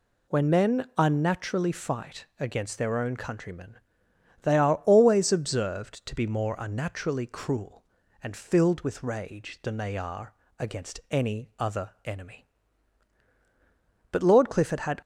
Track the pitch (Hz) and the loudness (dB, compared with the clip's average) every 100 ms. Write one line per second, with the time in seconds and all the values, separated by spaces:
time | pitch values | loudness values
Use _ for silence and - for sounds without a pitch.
0 | _ _ _ 147 147 170 208 254 - - | _ _ _ 0 4 4 4 0 -2 2
1 | 156 147 165 180 - 185 180 - - 120 | 2 4 0 -2 -4 -2 -2 -4 -6 -6
2 | 120 - - _ 135 117 101 - 113 117 | -6 -18 -20 _ -6 -4 -6 -4 -2 -2
3 | 120 123 - 113 - 87 95 - _ _ | -2 -6 -8 -10 -12 -14 -16 -20 _ _
4 | _ _ _ _ - 151 143 151 - 202 | _ _ _ _ 0 4 4 2 6 8
5 | 233 208 185 180 143 127 101 92 104 - | 8 6 2 0 0 -2 -2 -4 -10 -14
6 | - - 110 110 110 - 110 104 160 - | -10 -4 -2 0 -2 -4 -6 -4 -6 -4
7 | 165 135 120 - - 127 98 - _ _ | -4 -4 -6 -8 -4 -4 -4 -18 _ _
8 | _ _ 117 101 - 175 170 170 139 - | _ _ -12 -12 0 4 4 2 -4 -6
9 | 127 110 98 104 - - 120 110 104 98 | -6 -6 -8 -14 -16 -10 -8 -6 -4 -4
10 | 87 90 113 _ _ _ 113 104 90 - | -6 -8 -12 _ _ _ -8 -8 -12 -16
11 | _ 143 120 107 123 - 110 107 92 _ | _ -2 0 -4 -10 -6 -4 -4 -8 _
12 | - 98 90 - _ _ _ _ _ _ | -12 -12 -12 -20 _ _ _ _ _ _
13 | _ _ _ _ _ _ _ _ _ _ | _ _ _ _ _ _ _ _ _ _
14 | _ 180 180 226 262 - 160 151 - 143 | _ 0 6 6 6 0 0 -2 -4 -6